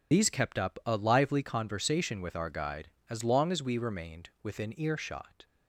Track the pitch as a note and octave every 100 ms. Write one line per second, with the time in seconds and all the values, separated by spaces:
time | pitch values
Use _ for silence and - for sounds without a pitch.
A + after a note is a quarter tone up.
0 | _ F3 A3 - - - F#2+ - - A2
1 | G#2+ B2 C#3+ C#3+ C3+ A#2 A2 G#2 - D#3
2 | - G#2 F2 E2+ E2 D#2+ D2 D2 - _
3 | _ A2+ A#2 B2+ D#3+ F3+ C3 A#2+ A#2 F#2+
4 | E2 D#2+ E2+ _ G#2+ - G#2+ D#3 D#3 D3+
5 | - C#2+ - _ - _